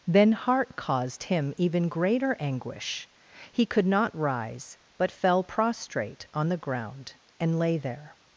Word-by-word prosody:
Then 205 +5 +8
heart 250 +3 +1
caused 130 -2 -2
him 150 -7 0
even 175 -1 +2
greater 230 +11 +1
anguish. 135 -4 -5 0.4
He 240 - +3
could 210 -2 +2
not 200 +4 +3
rise, 130 -5 -4 0.2
but 185 +1 +1
fell 185 0 +3
prostrate 220 +5 -3
on 150 +2 0
the 180 - 0
ground 130 -3 -7 0.3
and 165 0 +1
lay 165 0 +2
there. 145 +2 -9
170 Hz, 145 wpm, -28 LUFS, 140-200 Hz, 0.4 s, Then